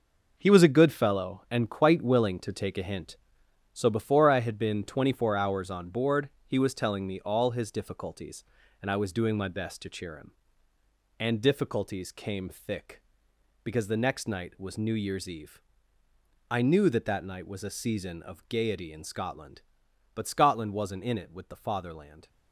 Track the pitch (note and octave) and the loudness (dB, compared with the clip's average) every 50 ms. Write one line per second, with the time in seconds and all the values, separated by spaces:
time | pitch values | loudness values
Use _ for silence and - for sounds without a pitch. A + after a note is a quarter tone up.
0 | _ _ _ _ _ _ _ _ - F#3 G3+ F#3+ E3+ D#3+ B2+ D3+ E3 D#3 - - | _ _ _ _ _ _ _ _ 6 8 10 12 10 10 10 8 8 8 6 0
1 | A#2+ G#2 G2+ F#2+ F#2 F#2 F#2+ G2 - _ A#2+ B2 A#2 - - - D3+ D3+ E3+ D#3 | 0 2 2 0 -4 -6 -10 -14 -10 _ 0 0 0 -2 2 4 6 6 6 4
2 | - A#2+ B2+ B2 A2+ G2+ F#2 E2+ - G2+ F#2+ - G2+ G2 F2+ G2 F2+ F#2 G2+ F#2 | 4 4 4 4 4 2 -2 -4 -8 -10 -8 -4 -6 -4 -4 -6 -6 -6 -8 -8
3 | C#2+ - - _ _ _ _ _ _ _ _ _ _ _ _ - - A#2 G#2+ A2 | -10 -12 -20 _ _ _ _ _ _ _ _ _ _ _ _ 0 0 2 2 0
4 | - - C#3 D3 D#3 D3 C3+ B2+ A2+ A#2+ A2+ G#2 A2+ A2 G#2 G#2 G2 - - C3+ | -2 2 4 6 6 6 6 4 0 -2 -4 -2 -2 -2 -2 -2 -6 -4 -2 0
5 | C3 C3+ C3 - A#2+ A2 G2+ G2+ G2+ G2+ G2 F#2+ F#2 F#2+ F#2+ F2+ F2 F2 F#2 A#2+ | 0 0 2 0 0 0 2 0 0 0 -2 -4 -4 -6 -8 -10 -10 -8 -6 -2
6 | B2+ C#3+ C#3+ C#3+ C#3+ C#3 _ _ _ _ C3 C3 C3 C3 - - C3 A2 G2+ G2 | -2 0 0 0 -2 -6 _ _ _ _ 0 0 0 0 0 -2 -2 -2 -2 -2
7 | G2 F#2+ F#2+ F#2 - G2+ G#2 A2+ B2 B2+ A#2 A#2+ A2+ - - A2 G2 - - - | -4 -6 -8 -8 -6 -2 0 0 0 0 0 -2 -6 -4 -6 -8 -8 -8 -12 -10
8 | - E2+ - - E2 D2 - - _ _ _ _ _ _ _ _ - G2+ G2 G#2 | -10 -12 -12 -12 -14 -14 -14 -18 _ _ _ _ _ _ _ _ -6 -4 -2 -2
9 | G#2 F#2+ E2+ A#2 A2+ A2 A2 G#2 G2 F#2 E2+ G2 F2 - - - - F#2+ - - | -2 -2 0 0 0 0 0 -2 -2 -4 -6 -8 -10 -10 -12 -14 -16 -14 -12 -12
10 | F#2 E2+ D#2 - - - _ _ _ _ _ _ _ _ _ _ _ _ _ _ | -12 -12 -12 -14 -18 -20 _ _ _ _ _ _ _ _ _ _ _ _ _ _
11 | _ _ _ _ A2 A#2 A#2 G#2+ G#2+ C3+ C3+ - C3 - - G#2+ G2 - G2+ F#2 | _ _ _ _ -2 -2 -2 2 2 2 2 2 -4 -4 -4 -4 -4 -4 -8 -10
12 | F2+ - - - - A2+ G2+ G2 F#2+ F2 - - - - G2+ F2 _ - - - | -10 -12 -14 -12 -8 -6 -6 -6 -6 -8 -12 -14 -10 -10 -10 -10 _ -16 -20 -20
13 | _ _ _ _ _ _ _ _ _ _ _ _ _ A#2 - B2 G#2 G2 A2 A2 | _ _ _ _ _ _ _ _ _ _ _ _ _ -4 -4 -4 -2 0 -2 0
14 | A#2+ C3 C3 - - A2+ G#2 F2+ F2 E2 - - F#2+ F#2 - A2 G#2+ A2 A2+ A2 | 0 0 -2 -2 -6 -6 -6 -6 -8 -12 -14 -12 -12 -10 -6 -4 -2 -2 -2 -2
15 | G2+ G2 G2 F#2+ - F#2+ F2 D#2 D2+ - - - _ _ _ _ _ _ _ _ | -2 -4 -4 -6 -8 -10 -12 -14 -14 -18 -20 -20 _ _ _ _ _ _ _ _
16 | _ _ _ _ _ _ _ _ _ _ A#2 A#2+ B2 C3 E3 G3+ G#3 E3+ A#2 A2 | _ _ _ _ _ _ _ _ _ _ -2 0 2 4 4 4 4 4 2 2
17 | - - G2+ F#2 D#2 F#2+ F#2 F#2 F2 - G2 F#2 G2+ G2 - - - B2 A2 G2+ | -2 -2 -4 -4 -6 -8 -12 -12 -10 -12 -10 -10 -10 -10 -10 -6 -4 -4 -4 -4
18 | F2+ F2+ E2+ E2 - - F2+ - _ _ - A2+ A2+ A2+ G2+ F2 F2+ D#2 D#2 D#2 | -6 -8 -10 -12 -12 -16 -18 -18 _ _ -4 -2 -2 -2 -2 -4 -8 -12 -12 -14
19 | D#2 - - - F#2+ F2 - - D2 C#2 C#2 - _ _ _ _ _ _ _ _ | -14 -12 -8 -6 -6 -6 -8 -12 -16 -20 -20 -20 _ _ _ _ _ _ _ _
20 | _ _ _ A2 G#2+ - - - D3+ D3 A#2 A2+ A2+ G#2+ G2 G#2 G#2 F#2 G2 F#2+ | _ _ _ -10 -10 -6 4 6 6 6 6 2 -4 -4 -2 -4 -4 -4 -6 -6
21 | F#2 B2 B2 G2+ E2+ C#2+ E2 F#2 F2+ _ - - _ A#2 G#2 F#2+ F2+ F2 D#2+ D#2+ | -4 -4 -4 -4 -4 -8 -14 -16 -14 _ -18 -10 _ -4 -4 -4 -6 -8 -14 -14
22 | D2 D2 D#2 D#2+ - _ _ _ _ _ | -16 -20 -20 -20 -20 _ _ _ _ _